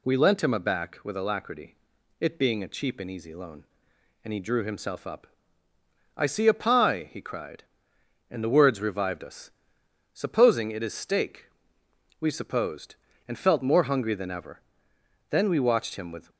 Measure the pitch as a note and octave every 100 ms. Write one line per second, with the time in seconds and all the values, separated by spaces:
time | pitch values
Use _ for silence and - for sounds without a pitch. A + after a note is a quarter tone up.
0 | C3 C3 D#3+ G#3 C#3+ A2 F2+ F2+ E2+ -
1 | - F#2+ G2 G2+ - D#2 C#2+ _ _ _
2 | _ _ - - B2+ A2 F#2+ - C#3 -
3 | F#2 F#2 E2 E2 F2+ D2+ - _ _ _
4 | _ _ A2 G#2+ F#2+ A#2+ G#2+ G2+ - F#2
5 | F#2 D2+ - _ _ _ _ _ _ _
6 | _ - C#3+ - A3 G#3+ A3+ B3 G3+ G2
7 | D#2 G#2 - F2 D2+ D#2 _ _ _ _
8 | _ _ _ A#2 A2+ C#3 C#3 G2 G#2+ F#2+
9 | F#2+ E2+ D2 - - _ _ _ _ _
10 | _ - - - A#3+ C3 A2 A2 A2+ -
11 | - G3 G#2 - - _ _ _ _ _
12 | _ _ D#3+ - - B2+ G2 D2+ - -
13 | _ _ - A#2+ F#3+ D3+ C3 E3 C3 C3+
14 | A2 G2+ F#2 F2+ D2 - _ _ _ _
15 | _ _ _ D#3 G#3 E3 B2 A#2 - -
16 | F2+ E2 -